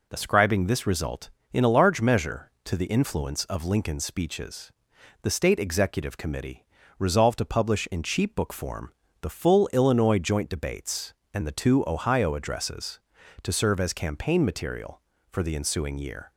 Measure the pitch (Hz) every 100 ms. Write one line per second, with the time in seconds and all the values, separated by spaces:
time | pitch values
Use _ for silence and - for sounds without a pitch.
0 | _ - - 104 104 104 90 127 - 85
1 | 71 62 - _ _ 127 123 120 190 160
2 | 113 117 78 - - _ - 85 90 117
3 | 139 78 69 73 - 90 85 107 87 73
4 | - - 82 - 58 - - _ _ _
5 | - _ 107 - 175 175 95 92 95 -
6 | 69 - 82 69 64 65 _ _ _ _
7 | 95 95 117 117 107 117 110 104 - 87
8 | - - 208 - 85 - 69 55 60 _
9 | _ _ - - 170 190 202 127 131 120
10 | 113 104 85 104 95 78 69 52 - -
11 | - _ _ 101 76 - 123 131 - 80
12 | 123 127 90 73 - 62 - - - -
13 | _ _ - - - - 110 95 90 -
14 | 82 76 - 180 123 - 69 60 53 -
15 | _ _ _ - 85 76 73 90 71 69
16 | 71 50 -